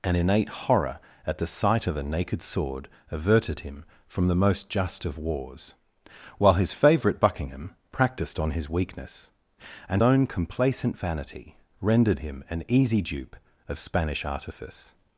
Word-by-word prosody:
An 90 Hz, -2 st, +1 dB
innate 95 Hz, +5 st, +3 dB
horror -, -, +1 dB, 0.3 s
at -, -, -2 dB
the -, -, -3 dB
sight 110 Hz, +3 st, +2 dB
of 90 Hz, -, -1 dB
a 70 Hz, -, -4 dB
naked 80 Hz, +5 st, -3 dB
sword 65 Hz, 0 st, -4 dB, 0.2 s
averted 105 Hz, +8 st, +2 dB
him 70 Hz, +2 st, -13 dB, 0.2 s
from 90 Hz, -, 0 dB
the 90 Hz, -, +2 dB
most 100 Hz, +1 st, +2 dB
just 95 Hz, -6 st, -2 dB
of -, -, -5 dB
wars; 70 Hz, -5 st, -6 dB, 0.6 s
while 100 Hz, -1 st, +8 dB
his 90 Hz, -1 st, +2 dB
favourite 145 Hz, -, +5 dB
Buckingham 70 Hz, +6 st, -1 dB, 0.2 s
practised 130 Hz, -7 st, 0 dB
on 80 Hz, 0 st, -1 dB
his 80 Hz, -3 st, -5 dB
weakness, 90 Hz, +3 st, -5 dB, 0.6 s
and 95 Hz, +3 st, +1 dB
own 130 Hz, +3 st, +6 dB
complacent 125 Hz, +7 st, -1 dB
vanity 80 Hz, -6 st, -7 dB, 0.3 s
rendered 110 Hz, 0 st, +4 dB
him 70 Hz, -2 st, -10 dB
an 85 Hz, -1 st, -5 dB
easy 120 Hz, -4 st, +4 dB
dupe 70 Hz, -6 st, -7 dB, 0.3 s
of -, -, -6 dB
Spanish 80 Hz, -5 st, 0 dB
artifice. -, -, -7 dB
90 Hz, 150 wpm, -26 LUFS, 80-110 Hz, 0.6 s, while